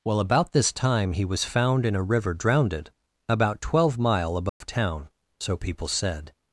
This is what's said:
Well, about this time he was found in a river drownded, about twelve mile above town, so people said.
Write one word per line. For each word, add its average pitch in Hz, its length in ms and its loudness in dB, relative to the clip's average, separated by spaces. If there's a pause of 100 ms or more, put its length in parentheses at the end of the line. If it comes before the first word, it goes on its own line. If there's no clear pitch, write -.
Well, 107 160 0
about 107 320 2
this 139 200 2
time 110 420 0
he 95 140 0
was 92 180 -2
found 127 420 0
in 107 100 0
a 95 80 0
river 101 300 0
drownded, 104 580 0 (360)
about 110 340 0
twelve 151 380 2
mile 92 380 2
above 90 280 -6
town, 82 440 -4 (300)
so 92 180 -4
people 85 320 -6
said. 78 440 -4 (200)